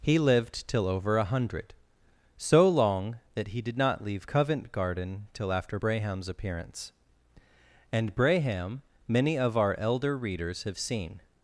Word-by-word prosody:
He 150 +2 +4
lived 125 -6 +3
till 115 -7 0
over 95 +3 +1
a 110 - +3
hundred, 125 -2 -3 0.6
so 155 - +7
long 110 - +2 0.2
that 105 -3 -4
he 120 +4 -5
did 120 +1 -6
not 135 -3 +2
leave 100 -3 -7
Covent 145 -4 0
Garden 95 +2 -4
till 95 -3 -4
after 95 +2 -3
Braham's 105 -3 -2
appearance, 90 -2 -8 1.0
and 110 -3 0
Braham 125 - +1 0.3
many 130 +6 +2
of 120 -2 +1
our 100 -3 +3
elder 130 +6 0
readers 90 -7 -5
have 105 -5 -7
seen. 105 -9 -5
110 Hz, 145 wpm, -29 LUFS, 95-125 Hz, 1.0 s, so